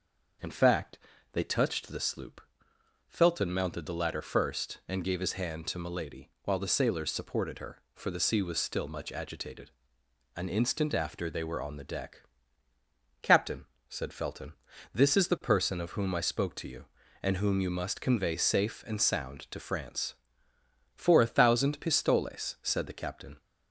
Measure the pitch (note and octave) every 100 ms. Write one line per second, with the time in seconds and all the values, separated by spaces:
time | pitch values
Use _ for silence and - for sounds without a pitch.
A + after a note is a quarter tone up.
0 | _ _ _ _ F2 - B2+ F#2 - -
1 | - - _ F2 E2+ - D2 - - D#2
2 | - - B1 - - _ _ _ _ _
3 | _ - E3+ E3+ F2+ F#2 F#2 F2 D#2+ E2+
4 | E2+ D#2+ - A2 D2 - - - - F#2+
5 | F2+ F2+ F2+ - F2 D#2+ D#2+ F2 F2 F2
6 | D2+ C2 - _ - F#2+ F#2+ - B2+ G#2+
7 | D2+ - - A2+ E2+ C#2 A#1+ - _ -
8 | G2 F2 - A2 F2+ E2 - G2+ E2+ D#2
9 | - - D#2+ E2 - - - _ _ _
10 | _ _ _ - F#2 G#2 A#2 - D3+ E2+
11 | D#2 - E2+ E2 D#2+ D#2 D2 D2 C2+ D#2
12 | - - _ _ _ _ _ _ _ _
13 | _ _ - E3+ - C#2 - _ _ -
14 | D#2 - D2 - C#2+ - _ - - G2
15 | C#3+ G3 F3+ - - G2+ - F2 E2+ -
16 | G2 F2 - - F#2+ - C#2 B1 C2+ _
17 | _ - G2 F#2 G2+ G2 F#2 F2 F2+ -
18 | - A#2 F2 E2 - G2+ G#2+ - - G#2+
19 | - F2+ C2 C#2+ - - - E2 C#2 -
20 | - - _ _ _ _ _ _ _ -
21 | - D#3+ A2 - A#2+ A#2+ C#3 D3 E3 -
22 | - A#2 D2 - - - - F#2 D2+ -
23 | D#2 - C#2+ D2 _ _ _